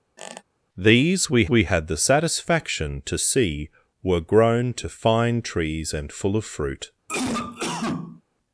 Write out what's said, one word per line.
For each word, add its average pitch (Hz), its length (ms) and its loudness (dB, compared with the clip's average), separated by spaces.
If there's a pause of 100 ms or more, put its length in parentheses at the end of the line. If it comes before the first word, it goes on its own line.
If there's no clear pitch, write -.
(760)
These 123 520 4
we 120 180 2
we 110 160 4
had 82 240 0
the 80 100 -4
satisfaction 131 1080 -2
to 80 140 -6
see 78 500 0 (320)
were 87 200 2
grown 117 540 4
to - 140 -8
fine 117 520 0
trees 78 520 -4
and 73 180 -6
full 101 240 -2
of 110 100 -2
fruit. - 460 -8 (1600)